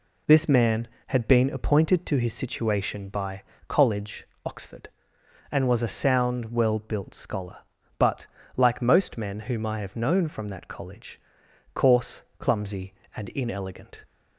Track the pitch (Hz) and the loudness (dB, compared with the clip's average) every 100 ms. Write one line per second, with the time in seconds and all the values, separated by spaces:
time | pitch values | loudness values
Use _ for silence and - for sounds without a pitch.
0 | _ _ - 156 - 127 117 110 117 _ | _ _ 4 6 6 4 4 0 -4 _
1 | - 127 117 127 131 131 - 147 160 175 | -4 -2 4 4 4 0 2 2 4 0
2 | - 139 120 - 123 - 113 104 - 104 | 0 0 0 -2 -6 -2 0 0 -2 -8
3 | 98 101 98 95 _ _ - - 131 104 | -8 -6 -6 -8 _ _ -4 2 4 2
4 | 104 - - _ - - - - - _ | -6 -14 -18 _ -10 -8 -14 -14 -18 _
5 | _ _ _ _ _ 143 131 120 113 - | _ _ _ _ _ -2 2 2 0 0
6 | 135 127 123 123 113 117 113 107 - 104 | 2 2 0 -2 -4 0 2 0 -2 -6
7 | - - - 98 90 - _ _ _ _ | -6 -12 -8 -6 -8 -14 _ _ _ _
8 | 120 - - _ - - 123 120 120 165 | 0 0 -18 _ -10 2 2 2 4 4
9 | - - 104 101 107 117 110 107 101 117 | 2 -6 -6 -6 -4 -4 -2 -4 -6 -4
10 | 117 190 160 - 104 95 - - 92 98 | 0 0 0 -4 -6 -8 -12 -12 -10 -12
11 | - - _ _ _ _ _ - 135 123 | -18 -20 _ _ _ _ _ 2 4 4
12 | - - _ _ - 107 101 98 95 _ | 2 -10 _ _ -2 0 -2 -6 -8 _
13 | _ - 101 - 120 101 95 - - - | _ -10 -8 -4 -4 -4 -6 -8 -16 -20
14 | - _ _ | -20 _ _